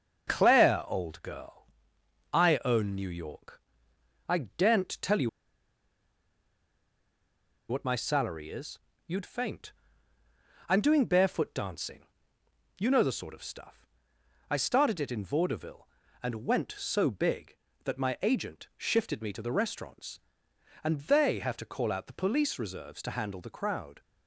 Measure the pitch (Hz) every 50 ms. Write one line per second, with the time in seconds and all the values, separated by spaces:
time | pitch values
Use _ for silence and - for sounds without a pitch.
0 | _ _ _ _ _ - - - 185 233 269 262 202 139 107 87 - 95 101 95
1 | 87 82 80 - - 90 73 69 65 - - - _ _ _ _ _ _ _ _
2 | _ _ _ _ _ _ - 156 175 170 160 - - 127 120 113 104 101 98 95
3 | 98 92 87 87 82 76 71 - _ - - _ _ _ _ _ _ _ _ _
4 | _ _ _ _ _ - 175 180 123 98 _ - 180 220 233 202 185 - - -
5 | - - 208 214 127 113 _ _ _ _ _ _ _ _ _ _ _ _ _ _
6 | _ _ _ _ _ _ _ _ _ _ _ _ _ _ _ _ _ _ _ _
7 | _ _ _ _ _ _ _ _ _ _ _ _ _ - 117 135 - 131 127 123
8 | - - 151 143 123 98 82 78 76 78 90 120 156 - - - _ _ _ _
9 | _ - 165 196 - - - - 247 208 90 - - - - _ _ _ _ _
10 | _ _ _ _ _ _ _ _ _ _ _ - - - 180 208 196 294 311 302
11 | 240 147 180 180 190 185 - - 151 - _ - 104 95 90 - - - 131 -
12 | - _ _ _ _ _ _ _ _ _ _ _ _ _ _ - 185 247 269 262
13 | 180 135 117 - - 80 87 - - - - - - - _ _ _ _ _ _
14 | _ _ _ _ _ _ _ _ _ _ 143 143 - - - 262 294 254 202 165
15 | 147 117 123 110 98 85 135 160 175 156 120 90 - 82 - - - _ _ _
16 | _ _ _ _ - 123 117 107 117 170 240 208 131 - - - - - - 208
17 | 190 139 104 - 170 180 131 - - - - _ _ _ _ _ _ 143 131 131
18 | 135 127 123 - - 220 262 190 - 90 78 _ - _ _ _ - - - 226
19 | - - 147 107 110 107 98 - 104 117 127 185 226 220 - - - 67 - -
20 | - - - - _ _ _ _ _ _ _ _ _ _ - - - 160 160 143
21 | 143 - 277 302 302 233 127 101 - 131 117 - 113 _ - - 123 110 98 92
22 | - - - - 180 196 226 302 302 - - - 113 90 92 87 71 73 76 -
23 | - 107 98 120 110 104 95 92 90 - - - 202 208 185 117 82 71 71 -
24 | _ _ _ _ _